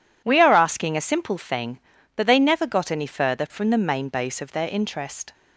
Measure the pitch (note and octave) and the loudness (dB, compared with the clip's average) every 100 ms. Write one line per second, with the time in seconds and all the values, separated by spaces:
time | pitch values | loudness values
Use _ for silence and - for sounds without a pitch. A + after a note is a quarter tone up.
0 | _ _ A3+ D4 E4 F#3+ E3 - E3 D#3 | _ _ 0 4 6 6 4 0 -4 -4
1 | - D#4 - F#3 - B2 A#2 B2+ _ _ | -2 -4 -2 -8 -4 -6 -6 -10 _ _
2 | _ - G#3 C4 C#4 E4 D4 F#3+ E3+ D#3 | _ -4 2 4 4 2 0 -2 -2 -6
3 | D3 - C3+ B2+ D3 - G#3+ A3+ F3+ C3+ | -6 -2 0 0 -6 -2 0 0 0 -2
4 | C#3 C3 B2+ - C#3+ D#3 E3 G3+ G#3 D#3+ | -4 -4 -4 -6 -8 -6 -4 -4 -4 -6
5 | C#3 - - _ _ | -10 -12 -16 _ _